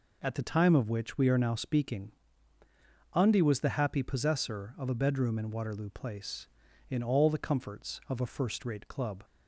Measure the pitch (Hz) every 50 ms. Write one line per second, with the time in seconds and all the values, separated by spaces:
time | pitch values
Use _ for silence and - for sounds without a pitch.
0 | _ _ _ _ - 135 - - 120 - - 160 175 180 170 139 113 107 113 113
1 | 113 - - - 135 127 127 127 123 117 117 - - _ - 151 139 - 120 98
2 | 98 104 _ _ _ _ _ _ _ _ _ _ - _ _ _ _ _ _ _
3 | _ _ - 170 190 214 208 202 165 147 139 - - 135 98 - 147 139 - 143
4 | 123 - - 123 123 151 156 - - - 110 101 98 107 131 196 135 127 127 117
5 | 139 143 143 131 127 120 113 113 110 110 107 113 110 110 107 101 107 101 _ -
6 | - 123 104 101 - - - - - _ _ _ _ _ _ _ _ - 131 123
7 | 120 117 127 139 151 156 151 151 - - 151 127 - 107 101 - - - - -
8 | - - 131 117 127 - - - 131 113 - - - 123 110 101 - _ - -
9 | 127 110 98 95 - _ _ _ _